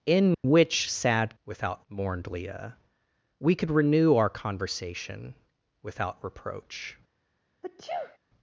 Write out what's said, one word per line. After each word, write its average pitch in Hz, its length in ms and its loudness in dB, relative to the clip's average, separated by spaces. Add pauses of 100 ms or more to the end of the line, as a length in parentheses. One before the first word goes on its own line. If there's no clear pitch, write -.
"In 175 420 4
which - 420 4
sad 113 540 0
without," 104 460 -8
mourned 95 380 -6
Leah, 95 520 -10 (640)
"we 170 160 2
could 156 160 -4
renew 151 440 6
our 107 140 4
conversation 98 1040 -8 (480)
without 104 420 -8
reproach." - 720 -12 (1400)